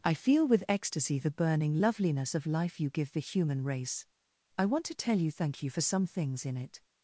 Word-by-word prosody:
I 165 - +3
feel 295 - +4
with 230 -4 +5
ecstasy 155 -8 0
the 155 - 0
burning 155 +1 +1
loveliness 180 - +2
of 165 -1 -3
life 165 +3 -1
you 150 -3 0
give 145 0 -3
the 155 - -3
human 145 -3 -1
race. 130 -2 -4 0.5
I 190 - +4
want 295 +11 +1
to 330 - -8
tell 230 -7 +1
you 165 -4 +1
thank 150 -3 -4
you 140 - -3
for 165 - -6
some 190 +4 +3
things 145 -8 -4
in 130 -2 -4
it. 125 +1 -10
160 Hz, 220 wpm, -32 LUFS, 140-190 Hz, 0.5 s, with